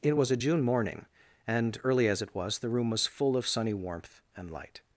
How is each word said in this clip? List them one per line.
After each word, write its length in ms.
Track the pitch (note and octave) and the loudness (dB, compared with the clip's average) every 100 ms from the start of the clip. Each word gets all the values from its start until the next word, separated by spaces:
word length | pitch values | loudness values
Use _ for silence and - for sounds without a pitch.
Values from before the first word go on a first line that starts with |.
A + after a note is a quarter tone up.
It 160 | D3 D3+ | 2 2
was 160 | B2+ | 2
a 60 | B2+ | 2
June 260 | C3 E3+ | 2 2
morning, 440 | B2 B2 G2+ - - _ _ _ | 2 2 0 -6 -16 _ _ _
and 320 | - A#2 A#2 G#2+ | -2 0 0 0
early 240 | C3 B2+ A2 | 0 4 4
as 160 | G2 | 2
it 100 | G#2 | -2
was, 280 | G2 F#2 - | -4 -4 -4
the 80 | A#2+ | -2
room 220 | A#2+ A#2 | 0 0
was 180 | A2+ - | 0 -4
full 280 | - C#3 B2+ | 0 2 2
of 120 | A#2+ | 0
sunny 260 | A#2+ A2+ | -2 -2
warmth 460 | G2+ F2+ E2+ - - _ - | -2 -4 -8 -12 -20 _ -14
and 120 | F2 | -10
light. 320 | D#2 C#2+ - _ | -12 -12 -20 _